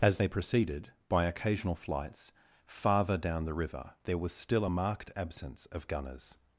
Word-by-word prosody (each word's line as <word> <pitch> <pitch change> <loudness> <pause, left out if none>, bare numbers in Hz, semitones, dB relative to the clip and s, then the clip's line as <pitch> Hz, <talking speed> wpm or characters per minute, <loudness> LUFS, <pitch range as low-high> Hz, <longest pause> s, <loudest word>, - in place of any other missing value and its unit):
As 100 -4 +8
they 95 0 +4
proceeded, 100 - +2 0.2
by 90 -2 +5
occasional 95 +1 +1
flights, 80 - -5 0.4
farther 100 -1 +4
down 80 -1 -1
the 80 -1 -3
river 80 -1 -5
there 90 -1 0
was 90 0 -2
still 110 +5 +3
a 95 - +2
marked 95 +4 0
absence - - -6
of - - -8
gunners. 65 -3 -5
90 Hz, 165 wpm, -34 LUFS, 80-100 Hz, 0.4 s, As